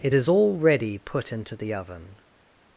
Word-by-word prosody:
"It 135 0 +1
is 135 +3 +3
all 200 +2 +5
ready 140 - +2
put 120 +5 -7
into 110 0 -9
the 105 +1 -7
oven. 90 -1 -11
115 Hz, 175 wpm, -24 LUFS, 100-145 Hz, -, all